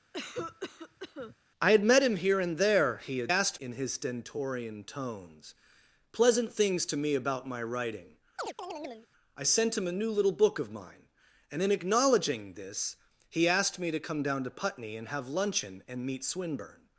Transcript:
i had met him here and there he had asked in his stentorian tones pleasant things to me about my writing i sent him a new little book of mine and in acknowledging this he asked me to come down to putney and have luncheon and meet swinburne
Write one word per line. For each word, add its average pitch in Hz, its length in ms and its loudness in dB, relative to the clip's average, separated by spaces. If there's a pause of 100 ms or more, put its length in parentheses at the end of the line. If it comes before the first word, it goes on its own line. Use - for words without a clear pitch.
(1600)
i 180 120 6
had 208 120 6
met 254 180 8
him 240 140 2
here 190 240 2
and 175 180 0
there 170 400 4
he 135 200 -4
had 123 140 0
asked 185 320 0
in 123 140 -8
his 127 200 -4
stentorian 120 920 -6
tones 98 680 -10 (580)
pleasant 233 400 4
things 190 340 2
to 156 100 -4
me 147 180 0
about 131 340 -2
my 120 140 -6
writing 113 540 -6 (1200)
i 139 80 -10
sent 226 340 2
him 190 100 -2
a 175 60 -2
new 220 180 -2
little 202 200 4
book 202 280 4
of 113 120 -6
mine 95 380 -14 (420)
and 147 100 -4
in 196 120 2
acknowledging 180 800 2
this 98 440 -8 (320)
he 170 200 2
asked 185 320 0
me 170 100 -2
to 156 80 -2
come 151 240 -4
down 135 220 -2
to 123 60 -6
putney 113 460 -6
and 113 120 -10
have 131 200 -6
luncheon 143 600 -2
and 123 160 -6
meet 131 180 -4
swinburne 143 600 -6 (160)